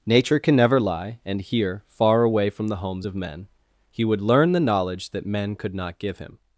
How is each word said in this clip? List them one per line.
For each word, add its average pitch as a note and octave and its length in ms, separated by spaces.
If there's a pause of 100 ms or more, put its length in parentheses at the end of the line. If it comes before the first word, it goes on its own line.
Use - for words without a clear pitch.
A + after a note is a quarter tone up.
Nature B2+ 340
can D3+ 160
never B2 240
lie, G2 440
and G2 180
here, G2+ 460
far A2+ 360
away G#2+ 260
from G#2+ 180
the G#2 100
homes F#2 300
of F#2+ 100
men, F2+ 320 (440)
he A#2 140
would G#2+ 160
learn C3+ 320
the F#3+ 60
knowledge F#2+ 520
that G2+ 140
men G2+ 300
could G2 200
not F2+ 240
give G2 200
him. - 200 (180)